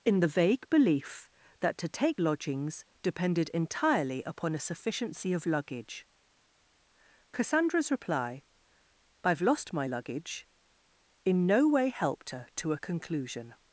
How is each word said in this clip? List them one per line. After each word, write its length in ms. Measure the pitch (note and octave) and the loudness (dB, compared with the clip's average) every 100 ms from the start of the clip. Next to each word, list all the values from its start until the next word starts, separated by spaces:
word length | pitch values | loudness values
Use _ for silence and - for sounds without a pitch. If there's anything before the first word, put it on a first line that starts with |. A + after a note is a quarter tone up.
in 160 | - G3 | 4 4
the 80 | E3+ | 4
vague 400 | F#3 F3 B3+ - | 4 4 2 4
belief 580 | D#4 A#3 C#3+ - - - _ - _ | 4 6 4 -2 -16 -18 _ -20 _
that 180 | E3+ - | -2 -2
to 100 | E3 | -8
take 340 | - D4+ D4 | 0 0 2
lodgings 680 | E3 D3+ - C3+ D3 - - _ | 0 0 -2 -4 -4 -8 -18 _
depended 460 | F#3 - F3+ F3 D#3+ | -6 -2 0 2 0
entirely 720 | E3 E3 - D#4 B3 C3+ C3 | -2 -2 0 2 2 0 -4
upon 300 | C3+ - E3 | -6 -4 -4
a 40 | D#3 | -4
sufficiency 720 | - D3+ A3+ - A3 D#3 F#3 | -6 -6 -6 -4 -6 -4 -2
of 120 | F3+ | -2
luggage. 640 | E3+ D#3 - B2+ A2 - - _ _ _ _ _ _ _ _ _ _ _ _ | 0 -2 -2 -10 -10 -16 -18 _ _ _ _ _ _ _ _ _ _ _ _
Cassandra's 580 | - - D#4 E4 E4+ D4 | -4 0 2 2 0 0
reply, 540 | - - D3 A#2+ C3 _ _ _ _ _ _ _ _ | -4 -2 -2 -2 -8 _ _ _ _ _ _ _ _
"I've 160 | F#3 D#3 | 0 2
lost 320 | F#3 D4 - | 2 0 -2
my 140 | D#3+ | -4
luggage," 600 | C3 B2 - C3 - - - _ _ _ _ _ _ _ | -2 -4 -6 -8 -8 -14 -16 _ _ _ _ _ _ _
in 220 | - F#3 F3+ | 0 4 4
no 200 | G#3 D4+ | 4 4
way 220 | C#4+ C4 | 4 0
helped 420 | - D3+ - - | 0 -2 -2 -10
her 200 | B2+ B2 - | -12 -12 -6
to 160 | D#3 | -4
a 60 | D3 | -4
conclusion. 760 | - E3+ - D#3+ B2 B2 A#2 - _ | -4 -6 -4 -6 -4 -10 -12 -18 _